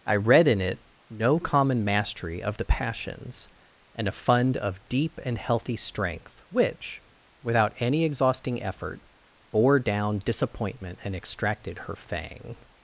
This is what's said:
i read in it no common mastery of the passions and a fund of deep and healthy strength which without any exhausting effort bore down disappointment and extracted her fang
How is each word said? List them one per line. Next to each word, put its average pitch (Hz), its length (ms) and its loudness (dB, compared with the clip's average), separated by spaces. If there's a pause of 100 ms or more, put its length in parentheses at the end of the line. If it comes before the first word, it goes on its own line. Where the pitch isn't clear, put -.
i 107 100 2
read 120 320 6
in 104 140 4
it 92 200 -4 (280)
no 113 300 0
common 135 440 2
mastery 101 580 -2
of 110 180 -6
the - 60 -6
passions - 840 -2 (480)
and 107 120 -2
a 95 40 -2
fund 123 440 2
of - 320 -4
deep 143 360 -2
and 120 140 -4
healthy 120 380 -2
strength - 760 -6
which - 520 -2 (400)
without 117 380 2
any 139 240 2
exhausting 131 580 0
effort 92 400 -8 (500)
bore 131 280 6
down 104 400 0
disappointment - 840 -4
and 95 120 -4
extracted - 640 -4
her - 160 -8
fang - 600 -10 (280)